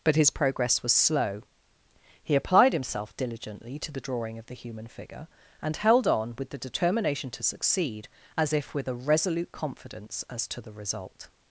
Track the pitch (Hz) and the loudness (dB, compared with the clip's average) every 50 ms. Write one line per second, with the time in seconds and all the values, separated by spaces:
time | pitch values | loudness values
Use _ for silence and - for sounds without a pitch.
0 | _ 160 139 151 151 - _ - 151 135 135 - 123 120 - - - 120 - - | _ 4 4 6 4 4 _ 2 0 0 2 2 0 0 0 0 2 2 2 2
1 | - - 160 143 120 104 98 107 110 _ _ _ _ _ _ _ _ _ _ _ | 2 2 2 2 0 0 -2 -6 -10 _ _ _ _ _ _ _ _ _ _ _
2 | _ - - _ _ - 151 139 - - 180 190 240 269 202 147 131 - - 104 | _ -20 -20 _ _ 2 2 2 4 6 8 8 8 8 4 0 -4 -4 -4 -6
3 | 107 - - - 135 120 117 117 - - 104 104 - 117 135 147 - - 139 139 | -6 -6 -4 -4 -4 -4 -4 -8 -8 -10 -12 -10 -10 -10 -8 -8 -8 -6 -8 -8
4 | - - 131 120 113 113 113 113 113 - - - - 120 113 110 110 113 - - | -4 -2 -2 -2 -2 -4 -6 -10 -10 -12 -14 -10 -10 -10 -8 -8 -10 -10 -12 -14
5 | 104 - - 123 151 - _ _ - - _ _ - 156 156 - - 214 233 254 | -12 -12 -10 -12 -12 -14 _ _ -20 -20 _ _ -4 -4 -4 2 4 6 6 6
6 | 226 185 131 110 110 120 117 - 135 - - 135 - 127 - - 180 170 196 233 | 6 4 2 2 0 -2 -4 -6 -6 -6 -6 -8 -8 -8 -2 0 2 2 2 2
7 | 202 156 143 - - 127 - - - - - - - - - 196 170 131 107 107 | 0 0 0 -2 -4 -8 -6 -2 -2 -2 -2 0 -2 0 0 0 0 -2 -2 -6
8 | 107 - _ - - - - - 156 147 151 151 139 - - 147 131 135 123 120 | -10 -12 _ -20 -20 -6 -2 0 0 2 2 0 0 -2 -4 -4 -2 -2 -4 -2
9 | 127 143 156 160 - 185 165 170 175 _ - - - 139 - - - - - 98 | 2 4 4 4 4 0 -2 -2 -4 _ -6 -6 -4 -6 -6 -8 -12 -12 -10 -10
10 | 104 - - - - - 123 117 - - - 123 110 113 104 104 104 - - 104 | -10 -8 -8 -10 -8 -6 -6 -6 -6 -4 -6 -8 -8 -10 -12 -8 -6 -6 -6 -6
11 | 92 - _ - - - _ _ _ _ | -6 -10 _ -18 -20 -20 _ _ _ _